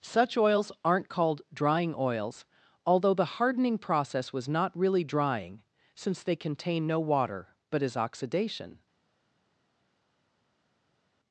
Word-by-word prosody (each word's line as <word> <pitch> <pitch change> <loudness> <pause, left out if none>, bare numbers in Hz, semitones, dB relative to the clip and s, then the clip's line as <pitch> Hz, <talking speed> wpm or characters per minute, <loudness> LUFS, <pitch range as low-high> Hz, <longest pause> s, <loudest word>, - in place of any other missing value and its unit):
Such 235 +3 +2
oils 210 -3 +4
aren't 175 +4 +2
called 160 -4 0
"drying" 155 +2 +1
oils, 120 -4 -3 0.4
although 185 +3 +5
the 190 -2 +2
hardening 245 -1 +2
process 140 -8 -1
was 130 -1 -6
not 170 +4 0
really 190 0 +2
drying, 130 - -2 0.3
since 190 -4 -5
they 175 -2 0
contain 160 +1 -3
no 160 0 +1
water, 125 - 0 0.2
but 150 -2 -1
is 135 -2 -2
oxidation. 140 - -4
160 Hz, 115 wpm, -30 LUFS, 135-190 Hz, 0.4 s, although